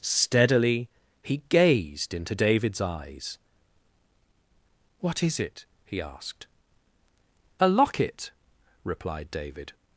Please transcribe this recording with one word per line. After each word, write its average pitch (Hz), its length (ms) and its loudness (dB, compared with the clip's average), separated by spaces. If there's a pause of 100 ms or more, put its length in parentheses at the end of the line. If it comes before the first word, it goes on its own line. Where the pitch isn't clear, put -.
Steadily 120 880 2 (320)
he 143 280 -4
gazed 123 640 2
into 85 220 -6
David's 107 460 2
eyes. 73 580 -8 (1600)
"What 170 220 -2
is 165 180 0
it?" - 260 -6 (180)
he 95 160 -6
asked. - 460 -12 (1120)
"A 185 80 6
locket," - 640 0 (520)
replied 80 460 -6
David. 73 420 -10 (240)